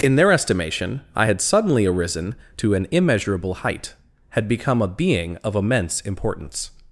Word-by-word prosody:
In 135 -1 +5
their 185 +7 +7
estimation, 120 - 0
I 110 +2 +3
had 105 -4 +1
suddenly 190 - +4
arisen 90 +2 -2 0.2
to 105 -3 +2
an 95 0 -1
immeasurable 100 - +1
height, - - -4 0.3
had 115 - -1
become 120 +2 0
a 105 - +2
being 90 - -1
of 105 +2 -4
immense 105 -3 +1
importance. 95 -3 -6
105 Hz, 155 wpm, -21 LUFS, 90-135 Hz, 0.3 s, their